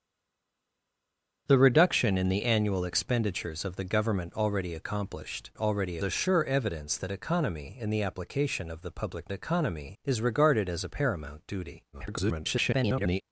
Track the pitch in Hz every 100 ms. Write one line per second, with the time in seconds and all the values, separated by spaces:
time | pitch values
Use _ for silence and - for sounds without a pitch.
0 | _ _ _ _ _ _ _ _ _ _
1 | _ _ _ _ - 135 131 131 175 -
2 | 113 92 92 95 120 110 104 95 90 -
3 | - 123 104 - 85 80 95 90 95 107
4 | 107 98 87 - 107 101 90 80 - 104
5 | 101 80 - - - - 110 101 92 82
6 | 95 - 180 185 135 135 110 80 76 -
7 | 92 98 - 170 131 80 71 - 107 107
8 | 101 - 85 135 143 - 85 82 90 -
9 | 104 87 - 98 - 170 135 80 71 -
10 | - 117 117 113 151 120 90 85 95 -
11 | 139 87 76 76 - 98 82 - _ -
12 | - 101 98 80 78 - - 131 120 127
13 | 95 95 _